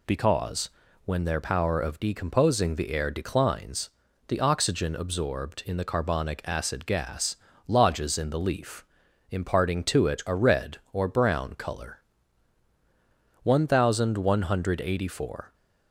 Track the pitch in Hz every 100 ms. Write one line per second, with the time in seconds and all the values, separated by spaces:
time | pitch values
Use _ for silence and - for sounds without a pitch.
0 | - 98 110 82 62 65 - _ _ _
1 | - 90 82 80 - 92 82 82 78 78
2 | 107 101 87 123 160 110 87 80 - 76
3 | 73 71 - 131 131 67 50 65 - _
4 | _ _ - 113 131 151 - 90 82 80
5 | 87 87 73 67 71 - - 90 87 85
6 | 82 80 78 76 - 82 - 67 - 95
7 | 67 - - - _ _ - 120 107 78
8 | 73 - 78 80 92 69 - - _ _
9 | _ _ _ 95 90 95 90 87 - 143
10 | 85 73 - 92 120 71 65 - _ 98
11 | 95 123 120 73 65 - - - - -
12 | _ _ _ _ _ _ _ _ _ _
13 | _ _ _ _ 113 135 156 131 120 110
14 | 113 104 95 104 87 98 92 87 90 95
15 | 90 - 64 - - _ _ _ _